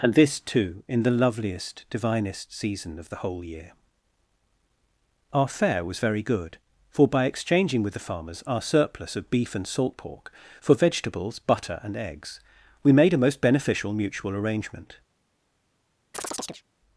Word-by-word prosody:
And 125 -3 +3
this, 150 -2 +7
too, 100 -5 -2
in 120 -3 +1
the 125 - +4
loveliest, 115 -6 -1
divinest 110 -4 -3
season 100 -7 -6
of 85 -1 -15
the - - -10
whole 90 -2 -6
year. 85 +1 -14 1.6
Our 140 -1 +3
fare 195 - +1
was 90 +2 -7
very 110 -3 0
good, 105 -8 -3 0.3
for 145 - +6
by 135 -2 +2
exchanging 170 -1 +2
with 100 -1 -3
the - - -8
farmers 85 0 -9
our 120 -4 -2
surplus 150 -2 +1
of - - -8
beef 120 -2 0
and 95 -2 -5
salt 130 +3 -2
pork, - - -15 0.3
for - - +6
vegetables, - - 0
butter - - 0
and - - -8
eggs, - - -9 0.4
we 140 - +8
made 150 +6 +8
a - - +5
most 135 +2 +2
beneficial 120 -6 +2
mutual 100 -1 -4
arrangement. 105 +1 -5
115 Hz, 150 wpm, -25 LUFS, 100-135 Hz, 1.6 s, we